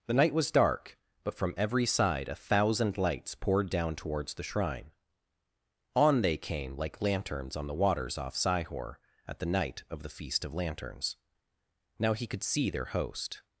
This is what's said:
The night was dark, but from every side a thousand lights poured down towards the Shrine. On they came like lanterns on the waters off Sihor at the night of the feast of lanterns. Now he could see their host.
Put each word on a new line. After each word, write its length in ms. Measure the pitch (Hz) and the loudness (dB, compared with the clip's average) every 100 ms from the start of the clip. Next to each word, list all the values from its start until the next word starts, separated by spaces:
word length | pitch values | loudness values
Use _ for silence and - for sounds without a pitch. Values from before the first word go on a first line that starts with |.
| - | 2
The 60 | |
night 200 | 123 156 | 4 4
was 180 | 156 - | 4 4
dark, 460 | 143 95 57 - - _ _ | 6 6 4 -8 -20 _ _
but 120 | - | -8
from 180 | - 92 85 | -2 -2 0
every 280 | 104 123 | 0 2
side 420 | 120 - 101 73 67 | 2 2 2 2 -4
a 80 | |
thousand 640 | 73 - 101 104 110 110 95 | -8 2 4 4 2 0 2
lights 380 | 92 69 - | 0 0 -8
poured 340 | - - 98 98 | -4 2 2 2
down 260 | 87 82 | 0 0
towards 380 | 80 80 76 73 | -2 -4 -4 -4
the 100 | - | -8
Shrine. 480 | - 107 87 64 73 _ _ _ _ _ _ _ _ _ _ | -4 -2 -2 -4 -10 _ _ _ _ _ _ _ _ _ _
On 260 | 123 151 135 | 4 6 6
they 160 | 95 78 | 4 0
came 380 | - 80 67 | -2 -6 -4
like 260 | 67 78 - | -4 -6 0
lanterns 540 | 101 98 - 71 67 | 0 0 -2 -4 -4
on 120 | 78 73 | -6 -4
the 60 | |
waters 440 | 76 98 76 62 71 | 2 2 2 -2 -4
off 180 | 65 | -6
Sihor 600 | - 95 90 82 67 58 - _ _ - | -2 0 0 -2 -6 -8 -12 _ _ -12
at 120 | - | -6
the 60 | |
night 380 | 85 95 73 - - | 0 0 0 -6 -12
of 140 | 80 | -10
the 60 | 76 | -10
feast 340 | - 71 - | -10 -6 -4
of 80 | 71 | -4
lanterns. 640 | 78 85 76 60 - - - _ _ _ _ _ _ _ _ | -4 -4 -4 -10 -8 -10 -10 _ _ _ _ _ _ _ _
Now 140 | 110 | -2
he 140 | 110 123 | 0 -4
could 160 | 98 | -4
see 260 | - 151 117 | -4 0 0
their 160 | 76 | -2
host. 560 | 62 95 64 - - - _ _ | -2 -2 -2 -6 -10 -12 _ _